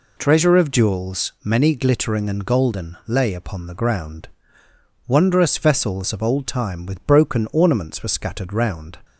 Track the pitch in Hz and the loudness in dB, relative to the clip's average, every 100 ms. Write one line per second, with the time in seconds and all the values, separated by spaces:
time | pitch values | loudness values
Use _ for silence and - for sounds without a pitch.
0 | _ _ 139 160 175 180 156 123 110 92 | _ _ 2 4 6 4 4 2 2 2
1 | 92 92 - _ 107 113 151 139 131 123 | -4 -6 -8 _ -2 2 2 2 0 0
2 | - 107 104 101 95 127 131 98 82 87 | -2 -2 -2 -4 0 0 2 -2 -8 -12
3 | - 123 123 90 - 95 87 87 117 101 | -4 -2 0 -4 -8 -8 -8 -4 -2 -2
4 | 78 80 - _ _ _ _ _ _ _ | -4 -12 -16 _ _ _ _ _ _ _
5 | - 135 185 180 175 - 156 139 107 95 | 0 4 4 4 2 2 0 0 -2 -4
6 | 95 98 113 139 135 131 107 87 87 92 | -6 -4 -2 -2 -4 -4 -4 -6 -8 -8
7 | - 147 160 120 110 151 175 120 80 - | 4 4 4 0 0 2 2 2 -2 -8
8 | - - 98 - 92 104 117 80 78 - | -8 -6 -6 -6 -6 -2 -4 -4 -12 -18
9 | - | -20